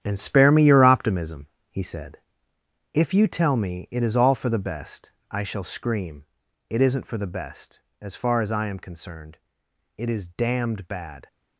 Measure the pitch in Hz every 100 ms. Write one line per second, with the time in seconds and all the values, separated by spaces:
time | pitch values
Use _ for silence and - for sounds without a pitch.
0 | 104 101 - 135 139 156 151 139 127 127
1 | 117 92 80 73 73 _ _ 98 90 82
2 | 73 - _ _ _ _ _ _ _ -
3 | 165 190 214 - 160 127 95 90 - 120
4 | 117 117 127 131 123 110 95 78 - -
5 | _ _ _ 104 104 104 90 - 120 110
6 | 87 73 - _ _ _ _ 117 131 131
7 | - 110 98 92 71 - - - _ _
8 | 104 - 123 117 104 107 107 98 - 85
9 | - 82 78 - _ _ _ _ _ -
10 | 117 113 87 - 117 123 120 104 90 95
11 | 82 69 - _ _